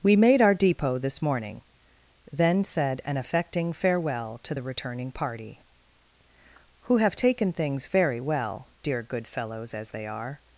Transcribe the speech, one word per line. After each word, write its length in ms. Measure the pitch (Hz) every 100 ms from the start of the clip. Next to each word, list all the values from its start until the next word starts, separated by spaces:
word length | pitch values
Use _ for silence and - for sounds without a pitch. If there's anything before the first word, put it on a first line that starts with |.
We 120 | 196
made 260 | 208 226 269
our 140 | 214
depot 420 | 196 190 165 139 127
this 240 | 135 -
morning, 400 | 151 127 104 98 _ _ _ _ _ _ -
then 300 | 143 170 185
said 400 | 196 - 139 131
an 120 | - 139
affecting 540 | 127 170 175 175 170
farewell 680 | 160 185 180 160 120 113 117
to 140 | -
the 80 | 135
returning 500 | 127 127 127 123 131
party, 480 | - 139 117 110 - _ _ _ _ _ _ _ _ - - _ _
who 140 | - 240
have 200 | 214 -
taken 340 | 247 254 190
things 360 | 170 147 139 -
very 340 | 190 165 120
well, 460 | 135 151 110 98 131 _
dear 220 | 151 123
good 240 | 113 120 110
fellows 460 | - 113 113 113
as 160 | 107 110
they 180 | 110 107
are. 320 | 107 120 143 _